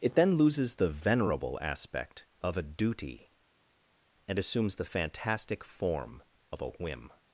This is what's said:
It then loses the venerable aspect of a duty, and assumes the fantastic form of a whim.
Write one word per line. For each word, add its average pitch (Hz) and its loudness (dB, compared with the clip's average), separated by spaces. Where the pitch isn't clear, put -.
It 120 0
then 180 6
loses 147 4
the 92 2
venerable 76 0
aspect - -6
of 90 -2
a 87 -2
duty, 76 -4
and 98 0
assumes 107 2
the 87 -4
fantastic 104 -4
form 65 -4
of - -8
a 65 -4
whim. 65 -8